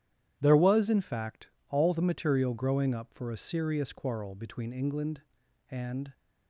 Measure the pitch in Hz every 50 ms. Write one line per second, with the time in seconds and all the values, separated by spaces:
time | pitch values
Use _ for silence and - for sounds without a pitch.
0 | _ _ _ _ _ _ _ _ 131 147 151 151 170 190 208 226 208 208 226 202
1 | 185 - 123 113 110 110 _ _ - _ _ _ _ _ - 143 156 180 170 160
2 | 180 180 165 - - 160 139 131 131 127 120 113 127 135 135 139 139 135 123 117
3 | 117 _ _ - 127 120 117 107 - - 170 165 160 156 156 151 139 - - -
4 | - 135 117 110 104 98 95 98 113 107 - - 117 113 123 131 135 143 139 151
5 | 151 156 156 147 _ _ _ _ _ _ _ _ _ _ 139 127 123 123 123 135
6 | 139 139 - _ _ _ _ _ _